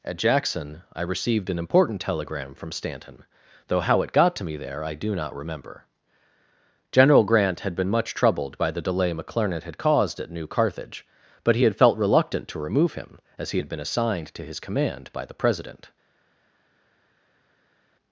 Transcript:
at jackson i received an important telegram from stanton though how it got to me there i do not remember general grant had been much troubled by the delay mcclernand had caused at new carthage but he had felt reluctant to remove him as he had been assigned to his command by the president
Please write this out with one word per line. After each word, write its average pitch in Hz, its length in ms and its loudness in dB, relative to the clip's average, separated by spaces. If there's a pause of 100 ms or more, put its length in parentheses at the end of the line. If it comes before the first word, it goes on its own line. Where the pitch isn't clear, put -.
at 87 140 -6
jackson 87 640 -2 (120)
i - 80 -8
received 92 480 -2
an 87 100 -2
important 113 420 2
telegram 76 540 -4
from 82 160 -10
stanton 71 520 -10 (440)
though 90 140 2
how 98 200 2
it 80 120 -4
got 175 240 4
to 104 60 -6
me 78 140 -6
there 71 260 -8
i 80 120 -4
do 101 200 -4
not 76 200 -4
remember 73 500 -10 (1040)
general 135 320 8
grant 101 360 4
had 90 160 -4
been 95 140 0
much 113 260 0
troubled 82 420 2
by 82 140 0
the 82 100 -4
delay 90 320 0
mcclernand 87 500 -2
had 80 140 -12
caused 131 420 0
at 71 120 -8
new 85 160 -6
carthage - 580 -2 (380)
but 117 120 4
he 120 100 4
had 107 120 4
felt 123 220 6
reluctant 107 500 2
to - 120 -10
remove 107 340 0
him - 240 -12 (200)
as 82 120 -6
he 95 80 -2
had 73 120 -2
been 76 120 -8
assigned 92 480 -2
to - 160 -12
his 76 160 -10
command 98 520 -4
by 65 120 -8
the - 100 -14
president - 560 -4 (2250)